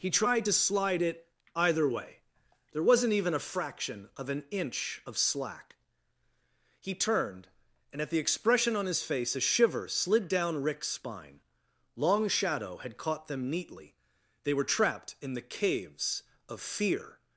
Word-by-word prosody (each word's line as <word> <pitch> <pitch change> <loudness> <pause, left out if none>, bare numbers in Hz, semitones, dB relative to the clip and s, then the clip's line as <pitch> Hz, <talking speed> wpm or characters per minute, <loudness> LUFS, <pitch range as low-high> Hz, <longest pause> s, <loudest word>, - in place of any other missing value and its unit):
He 185 - -2
tried 220 +4 +4
to 205 - +3
slide 195 -3 +4
it 165 -1 -2 0.3
either 165 -4 +4
way. 120 - -7 0.5
There 155 +2 -2
wasn't 245 -2 +6
even 200 -5 +2
a 145 - +1
fraction 100 -5 -5
of 135 0 -9
an 140 +1 -3
inch 185 -11 -3
of - - -10
slack. - - 0 1.0
He 190 - -5
turned, 100 - 0 0.4
and 140 - -10
at 150 - -3
the 165 - +2
expression 235 +7 +3
on 200 -1 -1
his 180 -2 +1
face 125 +1 -1
a - - -2
shiver 235 - +4
slid 205 0 +2
down 170 -5 0
Rick's 150 0 -2
spine. 80 - -7 0.6
Long 205 +7 +3
Shadow 155 - 0
had 125 -4 -11
caught 155 0 -4
them 130 -3 -4
neatly. 175 +3 -7 0.5
They 145 - +1
were 140 0 +1
trapped 220 +7 +1
in 135 -2 -7
the 120 - -5
Caves - - -2 0.3
of - - -10
Fear! - - -2
165 Hz, 160 wpm, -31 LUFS, 140-200 Hz, 1.0 s, wasn't